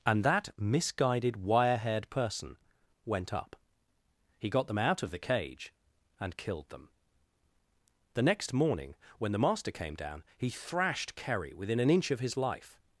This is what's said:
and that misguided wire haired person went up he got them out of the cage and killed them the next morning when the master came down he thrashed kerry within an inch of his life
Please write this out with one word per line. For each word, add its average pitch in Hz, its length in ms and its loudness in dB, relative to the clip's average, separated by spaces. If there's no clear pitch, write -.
and 107 180 4
that 170 340 2
misguided 123 800 0
wire 117 400 4
haired 110 320 -2
person 104 480 -4
went 98 280 -2
up - 220 -6
he 110 100 -4
got 131 180 2
them 104 120 0
out 139 240 2
of 90 80 -6
the 87 80 -8
cage 80 540 -2
and 92 180 -6
killed 85 320 -6
them 67 200 -16
the 117 80 2
next 190 300 2
morning 117 420 0
when 104 120 0
the 101 80 0
master 160 320 2
came 78 240 -8
down 76 280 -8
he 123 120 -2
thrashed - 680 -4
kerry 90 380 -4
within 101 260 -2
an 123 100 4
inch 170 220 4
of 127 80 0
his 123 160 -4
life - 460 -4